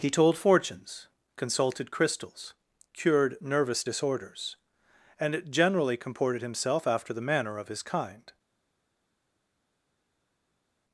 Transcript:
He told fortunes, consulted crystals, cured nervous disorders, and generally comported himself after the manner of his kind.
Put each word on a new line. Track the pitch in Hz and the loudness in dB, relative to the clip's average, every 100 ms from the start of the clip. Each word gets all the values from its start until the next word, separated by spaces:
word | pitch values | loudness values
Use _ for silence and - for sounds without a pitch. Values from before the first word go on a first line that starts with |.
He | 143 | 2
told | 160 165 | 6 6
fortunes, | 165 202 180 - 90 - - - _ _ - | 6 6 6 4 -12 -16 -18 -18 _ _ -8
consulted | 127 - 131 - 127 | -4 0 0 0 -10
crystals, | - 156 - 104 - - - _ _ _ | 0 0 0 -10 -14 -18 -20 _ _ _
cured | - 170 147 135 - | -2 4 4 4 0
nervous | 139 143 131 - | -2 0 0 -2
disorders, | - - 143 131 98 - - - _ _ _ _ _ _ | -4 -2 -2 -4 -8 -12 -12 -12 _ _ _ _ _ _
and | 151 156 151 | -4 -4 -4
generally | 131 175 190 139 | 2 4 4 0
comported | 120 - 120 131 120 | -2 -6 -2 -2 0
himself | 120 113 131 156 | -6 -4 -2 0
after | 131 113 - | 0 -2 -2
the | 113 | -6
manner | 127 151 110 104 | -2 -2 -2 -8
of | 101 | -8
his | 107 | -10
kind. | - 175 110 104 - _ _ _ _ _ _ _ _ _ _ _ _ _ _ _ _ _ _ _ _ _ _ _ _ _ _ | -6 -6 -6 -12 -20 _ _ _ _ _ _ _ _ _ _ _ _ _ _ _ _ _ _ _ _ _ _ _ _ _ _